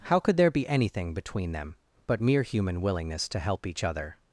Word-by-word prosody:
How 175 +2 +5
could 190 +1 +2
there 175 -1 +8
be 145 -4 0
anything 110 - 0
between 90 0 -5
them, 75 0 -8 0.3
but 115 -2 0
mere 135 +3 +5
human 95 -7 -2
willingness 85 -5 -2
to - - -3
help - - -3
each - - -6
other? 75 -2 -4
100 Hz, 210 wpm, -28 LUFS, 85-140 Hz, 0.3 s, there